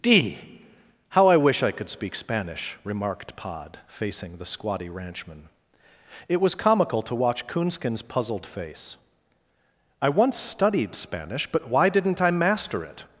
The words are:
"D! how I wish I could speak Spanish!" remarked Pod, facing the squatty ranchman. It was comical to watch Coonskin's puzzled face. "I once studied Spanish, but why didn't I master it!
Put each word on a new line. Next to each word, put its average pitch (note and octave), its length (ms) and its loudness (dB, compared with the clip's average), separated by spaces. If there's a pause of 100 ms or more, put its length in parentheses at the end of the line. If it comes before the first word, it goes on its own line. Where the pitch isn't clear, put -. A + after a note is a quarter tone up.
"D! F3 380 4 (680)
how F#3+ 180 8
I F3+ 100 8
wish C#3+ 240 6
I A2+ 100 2
could - 180 -10
speak - 260 -6
Spanish!" F#2+ 680 -6
remarked G2+ 520 -6
Pod, E2 520 -10
facing F#2+ 500 -8
the F2 80 -10
squatty F#2 440 -6
ranchman. F2 600 -12 (760)
It F3 140 0
was F#3+ 140 2
comical F#3+ 480 2
to - 100 -6
watch A#2+ 340 0
Coonskin's E3+ 540 -2
puzzled G#2+ 440 -4
face. - 520 -12 (1040)
"I C#3 80 2
once G#3+ 280 2
studied F#3+ 580 0
Spanish, F2 560 -6
but - 180 -2
why C#3 200 4
didn't F#3 320 0
I F3 100 4
master F3 520 0
it! C#2+ 220 -14 (140)